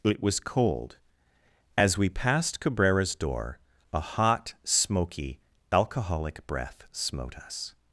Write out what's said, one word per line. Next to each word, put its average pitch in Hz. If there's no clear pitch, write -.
It 107
was 101
cold. 78
As 101
we 101
passed 135
Cabrera's 95
door 60
a -
hot, 110
smoky, 85
alcoholic 87
breath 64
smote -
us. -